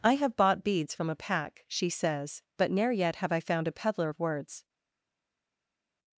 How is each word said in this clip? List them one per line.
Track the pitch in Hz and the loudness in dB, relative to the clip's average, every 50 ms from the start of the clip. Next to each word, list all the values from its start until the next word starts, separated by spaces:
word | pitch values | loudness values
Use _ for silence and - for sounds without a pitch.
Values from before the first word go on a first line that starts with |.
| - | 4
"I | 220 262 | 4 4
have | 285 294 262 220 | 4 2 0 4
bought | - 196 190 190 190 - | 4 4 4 4 2 0
beads | 208 202 170 151 - - | 0 0 0 -2 -4 -4
from | - 170 165 | -4 -4 -4
a | 156 | -4
pack," | - - - 196 165 147 139 _ - _ | -6 -4 -2 -2 -2 -2 -4 _ -18 _
she | _ - - 190 | _ -4 -2 -2
says, | 175 - - - 165 151 143 143 147 - - _ _ _ | -2 0 0 0 0 0 -2 -6 -8 -10 -14 _ _ _
"but | - 190 - | 0 0 2
ne'er | 185 190 220 247 | 4 2 2 2
yet | 247 196 180 170 165 | 2 2 0 0 0
have | - 196 165 | -2 -2 -2
I | 170 165 | -2 -2
found | - - 170 165 165 | 0 0 -2 0 0
a | 165 - | -2 -4
peddler | - - 220 208 - 165 | -2 -2 -2 0 0 -2
of | 156 147 | -2 -2
words." | - 165 165 151 143 139 - - - _ _ _ _ _ _ _ _ _ _ _ _ _ _ _ _ _ _ _ _ _ _ _ _ _ _ _ _ _ _ _ | -2 -2 -2 -2 -2 -6 -8 -14 -18 _ _ _ _ _ _ _ _ _ _ _ _ _ _ _ _ _ _ _ _ _ _ _ _ _ _ _ _ _ _ _